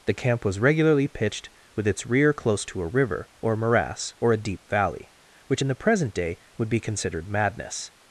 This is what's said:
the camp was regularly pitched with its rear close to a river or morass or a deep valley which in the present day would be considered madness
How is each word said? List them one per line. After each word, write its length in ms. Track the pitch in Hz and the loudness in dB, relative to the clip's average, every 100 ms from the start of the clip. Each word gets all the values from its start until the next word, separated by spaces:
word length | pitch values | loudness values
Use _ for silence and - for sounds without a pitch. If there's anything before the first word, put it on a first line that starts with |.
the 80 | - | -2
camp 300 | 101 127 120 | -2 0 0
was 160 | 104 95 | 0 2
regularly 480 | 127 156 156 147 139 | 2 4 4 4 2
pitched 420 | - 107 - - - _ | -2 -4 -4 -14 -20 _
with 120 | - 104 | -2 0
its 180 | 92 | -2
rear 280 | 113 127 147 | 0 4 4
close 320 | 147 120 101 | 2 0 0
to 160 | - 95 | -4 -6
a 60 | 82 | -2
river 420 | 120 127 - - _ | 0 0 -2 -6 _
or 140 | 113 | -2
morass 580 | 110 113 113 73 - - - | 0 2 2 2 -6 -10 0
or 120 | 117 | 2
a 40 | 110 | 2
deep 300 | 107 90 - | 0 -8 -2
valley 460 | 104 92 64 - _ _ - - | 0 0 -2 -14 _ _ -20 -4
which 160 | 135 | -2
in 60 | 135 | 0
the 80 | |
present 380 | 127 214 220 131 | 0 2 2 0
day 260 | 95 85 85 - - | -2 -4 -6 -12 -6
would 120 | 113 | -2
be 120 | 113 | 0
considered 460 | - 104 92 82 92 | -2 -4 -4 -6 -4
madness 640 | 104 104 - - - - _ _ | 0 0 -2 -12 -12 -12 _ _